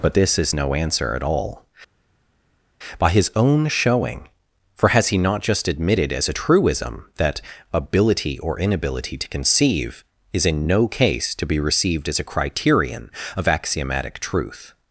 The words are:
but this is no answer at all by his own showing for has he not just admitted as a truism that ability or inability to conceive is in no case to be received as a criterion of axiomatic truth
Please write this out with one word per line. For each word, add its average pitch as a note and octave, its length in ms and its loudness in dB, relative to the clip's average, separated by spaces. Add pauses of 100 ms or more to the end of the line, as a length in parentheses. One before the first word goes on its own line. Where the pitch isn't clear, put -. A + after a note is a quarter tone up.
but D#2+ 140 0
this F#2+ 240 4
is D#2 160 -2
no C#2 220 -2
answer D2 380 -2
at C2 100 -6
all D2 440 -4 (1300)
by E2+ 120 4
his F#2+ 240 4
own C#3+ 320 4
showing A#2+ 640 -2 (460)
for G2 160 2
has A#2 180 2
he G2 100 0
not F#2+ 240 0
just - 240 -2
admitted E2 460 0
as - 160 -2
a D2+ 40 -4
truism D2+ 760 0 (100)
that D2+ 240 0 (320)
ability F2+ 680 2
or E2 200 -4
inability D#2 560 -2
to - 120 -10
conceive C#2+ 760 0 (300)
is F#2+ 100 0
in D#2 220 2
no G#2 220 4
case - 480 0
to E2 100 -4
be D2+ 140 0
received D2+ 500 0
as D2 100 -4
a - 100 -8
criterion D2 800 0 (280)
of E2+ 100 0
axiomatic C2+ 720 -2
truth - 560 -6 (160)